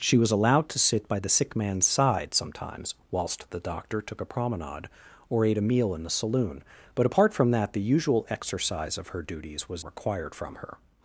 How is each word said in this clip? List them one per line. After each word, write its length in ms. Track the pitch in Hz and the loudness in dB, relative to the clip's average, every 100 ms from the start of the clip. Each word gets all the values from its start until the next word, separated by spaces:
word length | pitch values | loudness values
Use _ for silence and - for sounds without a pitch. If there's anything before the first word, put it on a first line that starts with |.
She 140 | - 127 | 4 4
was 140 | 113 | 6
allowed 360 | 104 113 143 - | 4 6 4 2
to 100 | 123 | 0
sit 280 | - 110 - | 2 0 -2
by 120 | 101 | -4
the 100 | 98 | 0
sick 260 | - 139 | 0 0
man's 300 | 113 104 95 | -2 -2 2
side 480 | - - 135 98 76 | 2 4 4 2 0
sometimes 640 | - - - - - - - _ | -2 -2 -10 -10 -10 -10 -12 _
whilst 400 | 90 87 - - | -2 -2 -6 -8
the 80 | 87 | -8
doctor 420 | 90 82 - 107 | -6 -8 -6 -8
took 180 | - - | -6 -10
a 60 | |
promenade 640 | - - 120 101 73 73 - - - - _ | -6 -4 -2 -4 -6 -10 -14 -18 -20 -20 _
or 160 | 117 | 2
ate 140 | 110 107 | 4 4
a 20 | |
meal 320 | 104 123 110 | 2 2 2
in 100 | 82 | -2
the 60 | 82 | -4
saloon, 540 | - 110 127 104 69 - - - | -4 0 0 0 -4 -16 -20 -6
but 100 | - | 0
apart 300 | 123 - 214 | 2 4 4
from 160 | - 123 | 4 4
that, 220 | 117 101 | 4 0
the 80 | 107 | -2
usual 440 | 101 151 156 117 - | 2 2 4 0 0
exercise 720 | 107 - 95 - 85 78 - | -8 -6 -4 -4 -4 -6 -8
of 120 | 82 | -8
her 120 | 90 | -10
duties 480 | 80 80 78 76 - | -8 -10 -8 -10 -8
was 160 | 85 | -10
required 500 | - - - 98 76 | -10 -6 -4 -4 -6
from 220 | - - - | -8 -10 -10
her. 220 | - - _ _ | -14 -14 _ _